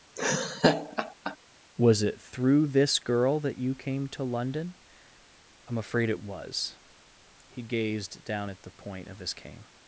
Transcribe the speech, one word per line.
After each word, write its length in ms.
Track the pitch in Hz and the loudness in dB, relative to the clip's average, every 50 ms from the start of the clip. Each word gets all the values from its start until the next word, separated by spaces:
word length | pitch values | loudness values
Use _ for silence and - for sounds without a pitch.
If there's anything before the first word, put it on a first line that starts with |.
| _ - - - - - - - - - - - - 160 - - - - - - - - - - - - - - - - - - - - - | _ -14 -8 -2 0 0 0 0 -2 -4 -2 6 6 6 6 6 -4 -6 -6 -6 -6 -8 -12 -10 -10 -10 -10 -10 -20 -20 -20 -20 -20 -14 0
Was 240 | - 117 117 110 101 | 6 8 8 8 8
it 200 | 104 101 - - | 4 0 0 -4
through 460 | - - - 127 127 131 139 147 156 | -16 -14 -6 0 2 4 6 6 4
this 300 | 147 131 135 143 143 - | 4 4 4 4 4 2
girl 420 | - - - 120 120 123 131 147 151 | -2 0 2 2 4 4 4 2 0
that 180 | 147 139 - | -2 -2 -4
you 160 | - 127 127 135 | -2 -2 -4 -4
came 340 | - - 139 135 139 139 | -4 -4 -4 -4 -4 -4
to 160 | 131 - - 135 | -6 -6 -6 -4
London?" 520 | 127 120 117 123 131 131 151 165 180 180 - - - - - - - - - - - - - - - - - - | -2 -2 -2 -2 -2 -4 -4 -6 -6 -10 -14 -20 -20 -20 -20 -20 -20 -20 -20 -20 -20 -20 -20 -20 -20 -20 -20 -10
"I'm 80 | - 120 | -6 -6
afraid 320 | 113 104 - - 120 117 | -6 -4 -2 0 0 2
it 160 | 113 107 85 101 | 2 0 -2 -4
was." 500 | 101 98 82 - - - - - - - - - - - - - - - - - - - - - - | -10 -10 -10 -10 -8 -6 -6 -6 -8 -10 -16 -20 -20 -20 -20 -20 -20 -20 -20 -20 -20 -20 -20 -20 -14
He 120 | - 127 117 | -12 -12 -6
gazed 600 | 110 120 113 110 107 107 107 101 - - - - | -2 -2 0 0 0 -2 -2 -4 -8 -12 -14 -6
down 260 | - 107 104 101 | -4 -4 -4 -4
at 140 | 101 95 - | -6 -8 -10
the 80 | - 95 | -14 -18
point 380 | - - - 101 95 92 - | -18 -14 -12 -10 -10 -10 -10
of 100 | - 95 | -12 -12
his 160 | 104 92 - - | -10 -8 -8 -8
cane. 300 | - - 73 80 - 110 - - - - | -10 -12 -16 -16 -16 -18 -20 -20 -20 -20